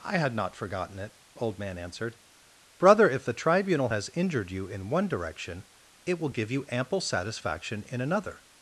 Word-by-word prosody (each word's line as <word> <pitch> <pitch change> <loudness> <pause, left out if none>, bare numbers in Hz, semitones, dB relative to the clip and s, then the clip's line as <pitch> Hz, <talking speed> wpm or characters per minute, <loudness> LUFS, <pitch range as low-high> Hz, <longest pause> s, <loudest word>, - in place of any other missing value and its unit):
"I 190 - 0
had 140 -7 +1
not 105 -2 -3
forgotten 100 - -7
it," 105 +3 -11 0.2
old 110 -5 -4
man 100 -3 -7
answered. 90 +7 -8 0.6
"Brother, 205 +4 +10
if 135 - -3
the 120 - -1
tribunal 165 -5 +3
has 105 -3 -2
injured 150 - -1
you 95 +1 -6
in 100 0 -9
one 185 - +2
direction, 85 - -6 0.4
it 180 0 -1
will 155 -3 -2
give 115 -2 -4
you 135 0 -2
ample 130 +10 -1
satisfaction 110 - -3
in 125 -1 -5
another." 190 +11 -2
125 Hz, 180 wpm, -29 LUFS, 105-170 Hz, 0.6 s, Brother